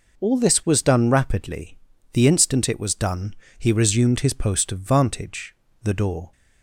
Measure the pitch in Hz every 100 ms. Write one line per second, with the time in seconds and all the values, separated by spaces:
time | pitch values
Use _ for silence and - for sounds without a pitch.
0 | _ _ 202 254 220 - - 147 - 123
1 | 117 135 131 95 - 73 - - - _
2 | _ - 127 175 - 131 113 - 104 -
3 | 98 90 101 - - - 120 107 110 107
4 | 120 123 135 - 107 95 - 95 95 135
5 | 127 - 98 - - _ _ _ 107 95
6 | 101 85 90 _ _ _